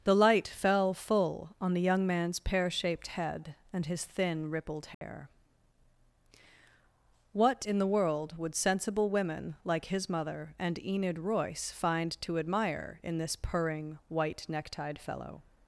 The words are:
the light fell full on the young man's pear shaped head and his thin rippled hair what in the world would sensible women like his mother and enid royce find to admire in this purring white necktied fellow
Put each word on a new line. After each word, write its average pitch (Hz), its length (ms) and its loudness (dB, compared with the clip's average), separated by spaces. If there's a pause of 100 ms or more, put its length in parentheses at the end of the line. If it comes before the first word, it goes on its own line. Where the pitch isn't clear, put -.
the 196 120 6
light 208 320 8
fell 190 480 2
full 170 680 -2
on 180 140 2
the 175 60 2
young 185 260 4
man's 175 320 0
pear 180 320 0
shaped 170 360 -4
head 160 480 -6 (160)
and 175 140 -2
his 165 200 -4
thin 160 440 -2
rippled 156 380 -6
hair 113 420 -14 (2000)
what 233 340 4
in 202 120 2
the 196 80 4
world 165 520 2
would 165 160 -4
sensible 196 560 2
women 170 540 -2
like 165 220 0
his 185 220 -2
mother 151 500 -4
and 175 200 -2
enid 190 400 -2
royce 165 540 -2
find 165 500 0
to 165 160 -2
admire 165 640 -2
in 165 160 -2
this 160 180 -2
purring 156 600 -2 (100)
white 160 400 -2
necktied 151 500 -6
fellow - 440 -10 (240)